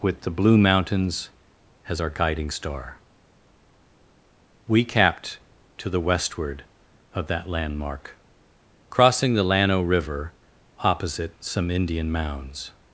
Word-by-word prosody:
With 95 -2 -1
the - - -5
Blue 110 +6 +5
Mountains 95 -3 +3 0.6
as 85 0 -4
our 80 -1 -2
guiding 80 -2 -2
star, 70 -3 -8 1.7
we 115 +1 +5
capped 105 -7 +2 0.4
to - - -7
the 90 -2 -1
westward 85 -5 -2 0.5
of - - -5
that 85 +2 -4
landmark, 75 -4 -6 0.7
crossing 125 -1 +5
the 100 - +4
Llano 95 0 +3
River 85 -3 -1 0.5
opposite - - -2
some 85 - -2
Indian 85 -3 -2
mounds. 70 -4 -6
85 Hz, 110 wpm, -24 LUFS, 80-95 Hz, 1.7 s, Blue